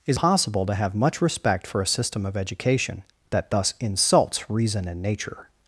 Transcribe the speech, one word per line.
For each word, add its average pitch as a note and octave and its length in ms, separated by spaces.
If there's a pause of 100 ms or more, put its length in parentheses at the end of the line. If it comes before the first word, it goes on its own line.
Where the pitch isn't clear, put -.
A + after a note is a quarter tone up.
Is C#3 120
possible A2+ 500
to G2 100
have G2 200
much B2+ 260
respect A2+ 460
for G2+ 140
a F#2+ 60
system G#2+ 380
of G2 120
education F#2+ 680 (280)
that F#2 200
thus G2+ 280
insults - 680
reason G#2+ 380
and F2 140
nature? - 480 (180)